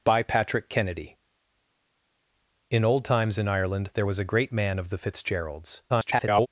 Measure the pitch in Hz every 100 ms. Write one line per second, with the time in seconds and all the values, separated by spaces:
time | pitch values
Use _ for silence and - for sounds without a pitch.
0 | - 113 117 113 107 117 - 123 98 82
1 | 76 _ _ _ _ _ _ _ _ _
2 | _ _ _ _ _ _ _ 117 110 135
3 | - 120 110 101 101 98 95 98 98 -
4 | 101 98 95 113 135 113 101 92 90 95
5 | - - - 92 80 76 85 - _ 120
6 | - 123 113 104 120